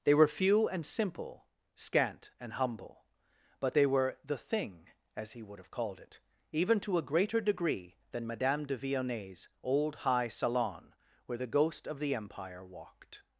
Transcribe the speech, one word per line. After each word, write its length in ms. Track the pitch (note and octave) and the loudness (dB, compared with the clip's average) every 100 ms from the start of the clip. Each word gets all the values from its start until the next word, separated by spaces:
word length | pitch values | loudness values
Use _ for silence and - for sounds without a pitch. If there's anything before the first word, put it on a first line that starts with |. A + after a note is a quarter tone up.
They 100 | - | 6
were 140 | D3 D3+ | 8 8
few 400 | - F#3+ G#3 A3 | 6 4 4 2
and 180 | F#3 | 0
simple, 600 | D3+ - G3+ F3 D2 B1+ _ _ _ | 0 0 0 -4 -10 -10 _ _ _
scant 560 | - - D3+ A#2+ - - _ | -2 2 4 2 -4 -20 _
and 140 | A#2+ | -10
humble, 520 | A2 B2+ G#2+ F#2 - _ _ _ _ _ _ | -2 -2 -2 -12 -18 _ _ _ _ _ _
but 160 | C3 | 2
they 120 | D3+ C#3+ | 4 4
were 320 | C3+ C3 - | 4 2 -4
the 140 | C3 C3+ | -6 -6
thing, 500 | - A3 B2+ F2 E2 _ _ - | -2 -4 -4 -10 -20 _ _ -8
as 180 | A2 | -8
he 100 | A#2+ | -8
would 160 | G2+ G2+ | -10 -14
have 120 | - | -10
called 280 | - A2+ - | -4 -4 -6
it, 200 | - - _ _ _ | -16 -20 _ _ _
even 280 | D#3 F3 A3 | -2 2 0
to 160 | G#3 F3 | 2 -2
a 60 | |
greater 380 | C3+ D#3 G#3 A3+ | 2 0 2 0
degree 540 | G3+ F#3+ E3+ G#2+ F2+ _ _ | 0 0 0 -2 -6 _ _
than 140 | A#2+ A#2 | -6 -4
Madame 400 | A2+ C3 D3 C#3+ | -2 0 0 -2
de 120 | |
Vionnet's 760 | B2+ C3+ C3+ B2+ A#2 F#2+ F#2 - _ | -4 -2 -2 -2 -4 -6 -10 -12 _
old 340 | - C#3 D3+ C3 | 0 0 0 -2
high 320 | C#3 B2 A#2+ | 0 0 0
salon 680 | - B2 B2 A2 E2 - _ _ _ - | 0 0 0 -2 -4 -18 _ _ _ -8
where 120 | A#2+ | -6
the 100 | B2 | 0
ghost 400 | C#3+ D#3+ - - | 2 2 0 -6
of 100 | C#3+ | -4
the 160 | C#3+ | -2
Empire 500 | B2 G#2 - F#2+ F2+ | -2 -6 -10 -10 -10
walked. 600 | F#2 F2 D#2+ _ - - _ | -12 -14 -16 _ -18 -18 _